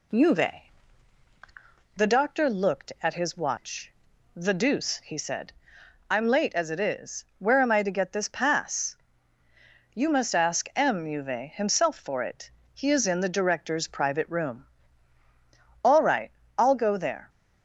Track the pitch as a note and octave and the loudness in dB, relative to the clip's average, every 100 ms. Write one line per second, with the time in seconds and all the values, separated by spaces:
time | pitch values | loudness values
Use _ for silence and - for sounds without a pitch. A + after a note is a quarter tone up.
0 | _ A3 E4 F3+ C#3 - _ - _ - | _ 4 4 4 0 -2 _ -20 _ -20
1 | _ _ _ _ - - - _ _ - | _ _ _ _ -20 -20 -20 _ _ 0
2 | G#3 A#3+ D4 - D4 G3 F#3+ C#3+ - - | 4 4 2 0 0 2 2 0 -8 -2
3 | D#3+ E3 F3 E3+ D3 A#2+ - - - _ | -2 0 -4 -2 -4 -2 -6 -12 -14 _
4 | _ _ _ E3+ F3+ F3+ C4 G3+ - - | _ _ _ -6 -2 0 0 0 -4 -8
5 | - D#3 - A#2 - - _ - - _ | -10 -10 -8 -8 -10 -20 _ -20 -20 _
6 | _ G3+ A3+ C#4 D4+ E3+ D#3+ D#3+ G3+ C#3 | _ 0 2 2 2 -2 -4 -2 -2 -4
7 | - - - _ F#3+ C4+ B3 G#3+ G3+ F#3+ | -8 -14 -16 _ 2 2 4 2 0 -2
8 | F#3 G#3 G#3 - C4 C#4 - - - - | -2 -4 -6 -2 0 0 -2 -6 -8 -10
9 | _ _ _ _ _ _ - _ _ G#3 | _ _ _ _ _ _ -20 _ _ -4
10 | D#4 C#4 A#3+ F3+ E3 E3+ - - C#4 F#3+ | 0 0 0 2 2 0 -6 0 0 0
11 | D#3+ D3 C3+ A#2+ C#3+ - G3+ - - - | -4 -6 -6 -8 -8 -6 -2 2 2 0
12 | - C3 A2 - - - _ - C#4 D4 | -6 -4 -4 -8 -20 -20 _ -6 0 2
13 | A3 F3 F#3+ G3 F3+ E3 - E3 - - | 2 0 -2 0 0 0 -2 -6 -6 -2
14 | C#3 C#3+ D3 E3+ D3+ A#2 - _ _ _ | -2 0 -4 -4 -4 -8 -18 _ _ _
15 | _ _ _ _ _ _ _ - A#3 D4+ | _ _ _ _ _ _ _ 0 4 6
16 | A3 A#2+ A2+ _ _ - B3 C#4 A3 G3+ | 4 0 -4 _ _ 2 2 4 2 0
17 | D#3 A2+ - _ _ _ | -4 -6 -14 _ _ _